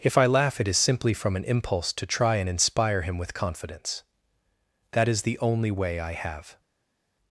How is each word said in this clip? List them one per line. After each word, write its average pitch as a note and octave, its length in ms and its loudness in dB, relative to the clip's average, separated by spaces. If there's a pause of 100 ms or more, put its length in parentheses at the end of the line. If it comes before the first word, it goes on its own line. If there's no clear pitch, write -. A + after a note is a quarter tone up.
If - 160 4
I C3+ 80 8
laugh C3+ 340 2
it G#2+ 80 0
is F#2 100 2
simply B2 360 2
from G2+ 220 0
an F#2+ 80 -2
impulse A2+ 500 -2
to - 120 -8
try A2+ 320 0
and F#2 120 0
inspire G2 540 0
him F2 160 -4
with F2 160 -6
confidence. - 680 -8 (920)
That A2+ 160 4
is A2 140 0
the A#2 160 -2
only A2+ 320 0
way F#2 280 -2
I E2 140 -6
have." D#2+ 420 -10 (800)